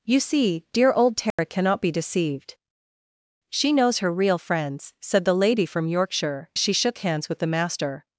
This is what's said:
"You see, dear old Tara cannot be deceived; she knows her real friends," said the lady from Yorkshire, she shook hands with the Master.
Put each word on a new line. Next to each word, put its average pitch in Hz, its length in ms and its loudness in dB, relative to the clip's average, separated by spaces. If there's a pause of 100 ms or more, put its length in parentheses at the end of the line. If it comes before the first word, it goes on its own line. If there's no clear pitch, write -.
"You 247 160 2
see, 220 540 0
dear 254 180 4
old 240 260 2
Tara - 280 -2
cannot 190 360 0
be 175 100 0
deceived; 160 640 -4 (960)
she - 240 0
knows 247 260 4
her 180 120 0
real 185 260 2
friends," 147 640 -6
said 185 240 0
the 185 80 4
lady 196 320 2
from 160 220 -2
Yorkshire, 165 720 -4
she - 160 0
shook - 260 -2
hands 156 300 -4
with 165 100 -4
the 170 80 0
Master. 160 580 -4 (120)